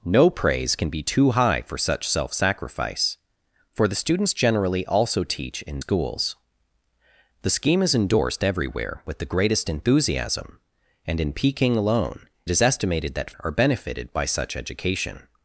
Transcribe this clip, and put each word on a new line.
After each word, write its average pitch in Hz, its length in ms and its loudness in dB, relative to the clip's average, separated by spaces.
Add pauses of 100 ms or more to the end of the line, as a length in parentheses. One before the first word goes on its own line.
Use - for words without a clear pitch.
No 123 280 6
praise 65 440 0
can 80 140 -2
be 76 140 -6
too 135 280 4
high 110 300 2
for 73 160 -10
such - 320 -2
self - 240 -2
sacrifice, - 840 -2 (540)
for 110 160 2
the 101 80 0
students 185 380 0
generally 98 500 2
also 104 400 2
teach - 400 -6
in 71 160 -8
schools. - 580 -2 (1040)
The - 80 0
scheme 175 320 2
is 180 120 2
endorsed 95 500 2
everywhere 65 600 -4
with 76 140 -8
the - 120 -6
greatest 104 380 2
enthusiasm, 78 880 0 (480)
and 82 120 -2
in 76 140 0
Peking 127 460 2
alone 104 480 0 (220)
is 90 120 2
estimated 85 540 0
that 69 240 -6
are - 120 -4
benefited 113 600 -2
by 73 140 -2
such - 320 -4
education. - 720 -6 (160)